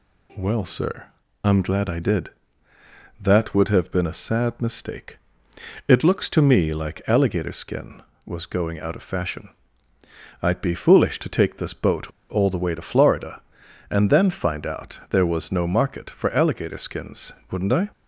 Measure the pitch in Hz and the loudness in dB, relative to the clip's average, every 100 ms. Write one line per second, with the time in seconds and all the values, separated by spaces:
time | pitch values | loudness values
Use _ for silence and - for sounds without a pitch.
0 | _ _ _ 104 92 117 90 - 92 - | _ _ _ -6 -2 -2 -4 -6 -6 -6
1 | - _ _ _ 104 98 92 98 98 85 | -16 _ _ _ 2 2 2 -2 -2 -2
2 | 87 104 82 _ _ _ _ _ - - | 0 -2 -2 _ _ _ _ _ -20 -20
3 | - _ 95 104 110 98 98 104 85 92 | -20 _ 4 4 4 2 4 2 2 -2
4 | 85 - - 113 120 - 117 - - - | -2 -6 -4 -2 -2 -2 -6 -4 -10 -12
5 | - - _ _ _ - - - - 131 | -14 -20 _ _ _ -20 -18 -12 4 6
6 | 160 190 - - 143 117 80 78 78 - | 6 2 0 2 6 4 4 -2 -6 -8
7 | - 120 135 87 78 - - - - - | 0 2 2 0 -4 -8 -8 -8 -10 -18
8 | - _ - 85 - 95 82 82 82 82 | -20 _ -10 -10 -6 -4 -4 -6 -8 -10
9 | - 92 90 - - _ _ _ _ _ | -6 -6 -6 -8 -14 _ _ _ _ _
10 | _ - - - 90 90 90 85 - 180 | _ -20 -20 -4 -2 0 -2 0 6 6
11 | 90 - - - 98 - 87 - 101 82 | 6 -2 -6 0 0 0 -8 -2 0 0
12 | - _ _ 107 98 90 90 80 - 127 | -6 _ _ 0 0 0 -2 -4 -2 4
13 | 143 78 80 - _ _ - - - 101 | 4 2 -6 -14 _ _ -20 -20 -2 0
14 | 101 151 196 - 85 76 78 - - - | 4 4 2 0 -4 -2 -6 -8 -10 -16
15 | - 95 87 82 - 90 87 101 139 - | -2 2 2 0 -2 -2 0 0 0 -4
16 | - - - 127 165 - 82 - - 82 | -16 -6 -2 0 0 -2 -8 -8 -8 -8
17 | 78 - - - _ 92 95 139 208 _ | -8 -8 -8 -10 _ -4 0 0 -2 _